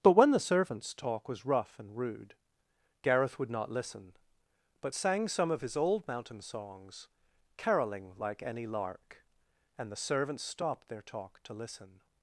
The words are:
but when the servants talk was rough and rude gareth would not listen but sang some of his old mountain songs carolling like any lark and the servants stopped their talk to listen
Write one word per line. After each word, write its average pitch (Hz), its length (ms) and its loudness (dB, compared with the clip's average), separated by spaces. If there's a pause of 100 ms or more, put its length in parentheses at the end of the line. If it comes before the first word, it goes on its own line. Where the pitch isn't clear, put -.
but 190 100 12
when 254 180 10
the 170 80 4
servants 180 540 0
talk 113 360 -6
was 110 160 -8
rough 127 320 0
and 104 200 -14
rude 110 360 -6 (680)
gareth 131 340 4
would 123 140 -4
not 110 200 -4
listen 107 420 -6 (680)
but 139 140 -6
sang 202 340 0
some 170 240 0
of 156 100 -2
his 127 140 -6
old 175 320 0
mountain 120 340 -8
songs 95 680 -14 (480)
carolling 104 600 0
like 104 240 -4
any 117 240 -6
lark 104 600 -8 (520)
and 110 140 -8
the 104 60 -10
servants 139 460 -2
stopped - 440 -6
their 110 140 -10
talk - 420 -12
to - 100 -14
listen 104 480 -14 (220)